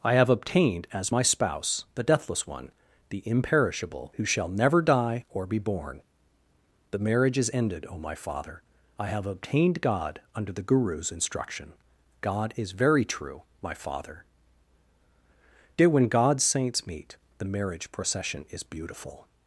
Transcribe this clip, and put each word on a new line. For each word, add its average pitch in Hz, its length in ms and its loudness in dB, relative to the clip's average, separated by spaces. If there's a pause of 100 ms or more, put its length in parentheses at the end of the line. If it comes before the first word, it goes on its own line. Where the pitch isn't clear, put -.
I 117 120 2
have 127 140 6
obtained 117 640 2
as 95 220 -2
my 123 120 2
spouse - 600 -2 (100)
the 120 80 -4
Deathless 143 440 0
One, 65 240 -10 (380)
the 98 160 -6
Imperishable, 113 920 0
who 110 100 -2
shall 98 220 0
never 123 340 4
die 120 480 2
or 95 160 -6
be 107 140 0
born. 90 420 -4 (920)
The 101 80 -4
marriage 123 380 4
is 123 140 0
ended, 104 380 0
O 90 80 -12
my 78 160 -8
father; 73 480 -8 (380)
I 101 80 -2
have 104 180 -4
obtained 151 560 2
God 85 400 -2 (140)
under 101 160 -4
the 95 100 -8
Guru's 92 500 0
instruction. - 600 -8 (480)
God 107 340 -2
is 101 160 -6
very 127 340 4
true, 69 380 -10 (180)
my 82 120 -6
father; 69 520 -8 (1500)
dear 170 120 8
when 135 180 6
God's 131 360 4
saints 127 440 -2
meet, - 300 -12 (220)
the 98 60 -4
marriage 98 460 -4
procession - 580 -6
is - 140 -10
beautiful. - 640 -12 (180)